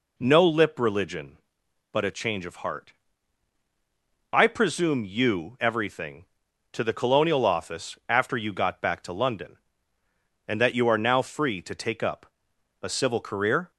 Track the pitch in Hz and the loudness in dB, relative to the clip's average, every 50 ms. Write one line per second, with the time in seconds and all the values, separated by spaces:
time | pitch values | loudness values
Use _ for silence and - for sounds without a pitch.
0 | _ _ _ _ 123 123 143 165 185 175 151 156 160 156 - - 120 110 101 101 | _ _ _ _ 2 6 6 8 8 6 6 4 4 4 4 0 0 2 2 0
1 | 95 80 87 82 71 69 71 _ _ _ _ _ _ _ _ _ _ _ - 110 | -2 -2 -6 -10 -10 -12 -20 _ _ _ _ _ _ _ _ _ _ _ -4 -2
2 | 98 95 - - - 117 107 95 87 87 - - - 90 78 65 _ - _ _ | -2 -2 -4 -4 -4 -4 -4 -4 -8 -10 -12 -8 -8 -8 -8 -8 _ -20 _ _
3 | _ _ _ _ _ _ _ _ _ _ _ _ _ _ _ _ _ _ _ _ | _ _ _ _ _ _ _ _ _ _ _ _ _ _ _ _ _ _ _ _
4 | _ _ _ _ _ _ - 143 202 220 226 - 226 165 - - 175 165 147 127 | _ _ _ _ _ _ 2 2 2 2 2 0 -2 0 0 -2 -2 0 0 -2
5 | 107 92 98 113 131 123 104 87 80 87 - _ 120 117 113 117 107 92 - - | -4 -4 -2 0 2 2 2 0 -4 -10 -8 _ -2 0 0 0 -6 -6 -8 -10
6 | 85 76 69 73 - _ _ _ _ _ _ _ _ _ - - 120 110 110 - | -12 -12 -12 -16 -20 _ _ _ _ _ _ _ _ _ -6 -2 -2 -2 -2 -2
7 | - 123 131 143 156 165 156 135 120 101 87 82 - - 85 82 - - - _ | 2 4 4 4 4 4 2 2 2 2 2 0 -4 -8 -12 -10 -10 -14 -16 _
8 | _ - 117 127 127 - 135 120 107 107 95 101 98 90 87 _ - 95 85 - | _ 0 2 2 2 0 -4 -4 -4 -6 -2 -2 -2 -2 -2 _ -4 -4 -4 -4
9 | - - 90 95 123 135 113 87 80 - - _ _ _ _ _ _ _ _ _ | -8 -12 -4 -2 -2 -2 -2 -6 -12 -16 -16 _ _ _ _ _ _ _ _ _
10 | _ _ _ _ _ _ _ _ _ - 107 107 117 123 104 120 120 117 113 107 | _ _ _ _ _ _ _ _ _ -6 -2 0 0 0 2 2 2 2 2 2
11 | 107 120 127 131 127 - - - 151 135 104 90 - - 98 - - 113 113 - | 2 2 2 2 0 -2 -4 -4 -4 -4 -4 -6 -10 -12 -12 -6 -6 -6 -6 -4
12 | 120 95 76 _ - _ _ _ _ _ _ _ _ _ _ _ - 95 - - | -4 -6 -6 _ -16 _ _ _ _ _ _ _ _ _ _ _ -10 -8 -4 -2
13 | 139 127 120 107 - - 110 98 101 107 123 165 180 - _ | -2 0 -2 -2 -4 -6 -6 -2 0 0 0 0 -4 -6 _